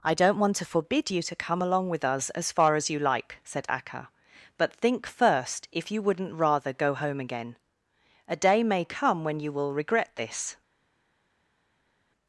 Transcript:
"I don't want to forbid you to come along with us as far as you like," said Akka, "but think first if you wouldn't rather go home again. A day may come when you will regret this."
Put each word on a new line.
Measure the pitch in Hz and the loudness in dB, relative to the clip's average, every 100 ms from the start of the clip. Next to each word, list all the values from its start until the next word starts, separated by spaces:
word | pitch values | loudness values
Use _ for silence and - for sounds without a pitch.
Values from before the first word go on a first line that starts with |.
"I | - | 0
don't | 160 180 208 | 4 4 4
want | 202 | 2
to | 202 | 0
forbid | 175 165 160 294 - | 0 -2 0 -2 0
you | 180 | -4
to | - 175 | -4 -8
come | - 175 | -4 -2
along | 180 185 185 | 2 2 0
with | 160 131 | -2 0
us | 135 131 | -2 -4
as | - 170 | -6 -2
far | - 156 | 4 4
as | 151 - | 4 0
you | 147 | 0
like," | 143 123 - - | 0 0 -4 -20
said | - 143 - | -8 -8 -4
Akka, | 127 - 127 120 _ _ - - - | -4 -6 -14 -14 _ _ -20 -20 -2
"but | 165 | -2
think | - 233 247 - | 2 0 0 -8
first | - 233 143 135 - - | 2 4 4 -2 -12 -8
if | 165 - | -8 -6
you | 208 | -2
wouldn't | 202 185 190 160 | 0 -2 -6 0
rather | 156 147 139 | 2 2 0
go | 127 143 | 0 0
home | 135 147 139 | 0 -4 -4
again. | 127 120 117 120 _ _ _ _ _ _ - | -6 -8 -10 -14 _ _ _ _ _ _ -10
A | 160 | 2
day | 190 214 | 4 4
may | 226 190 170 | 4 0 -2
come | - 277 180 | -2 0 0
when | 156 151 | -2 -4
you | 147 | -4
will | 143 143 | -4 -2
regret | 143 151 226 - - | -4 0 0 -2 -6
this." | 113 - - - _ _ _ _ _ _ _ _ _ _ _ _ _ _ _ _ | -8 -8 -10 -12 _ _ _ _ _ _ _ _ _ _ _ _ _ _ _ _